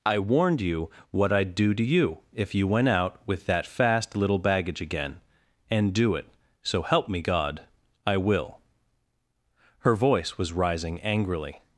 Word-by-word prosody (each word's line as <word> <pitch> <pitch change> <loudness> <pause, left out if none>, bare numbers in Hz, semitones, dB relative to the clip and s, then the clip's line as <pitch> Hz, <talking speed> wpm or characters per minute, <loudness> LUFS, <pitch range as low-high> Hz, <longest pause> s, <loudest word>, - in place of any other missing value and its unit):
"I 105 -1 +2
warned 145 - +3
you 80 -3 -2 0.2
what 100 +1 +2
I'd 95 -3 +2
do 105 +2 +2
to 115 - 0
you 135 - +2
if 105 -2 -4
you 100 -1 +2
went 115 +7 +3
out 90 -5 0
with - - -4
that - - 0
fast 115 -4 +1
little 100 -1 +2
baggage 95 -2 0
again, 75 -5 -5 0.5
and 105 -3 +2
do 115 0 +3
it, - - -6 0.4
so - - 0
help - - +2
me 90 -3 -3
God, 80 -3 -2 0.4
I 100 - +3
will." 95 +1 0 1.2
Her 120 -2 +3
voice 135 +3 +2
was 85 -3 -3
rising 85 -1 -2
angrily. 100 -6 -2
100 Hz, 165 wpm, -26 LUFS, 90-110 Hz, 1.2 s, warned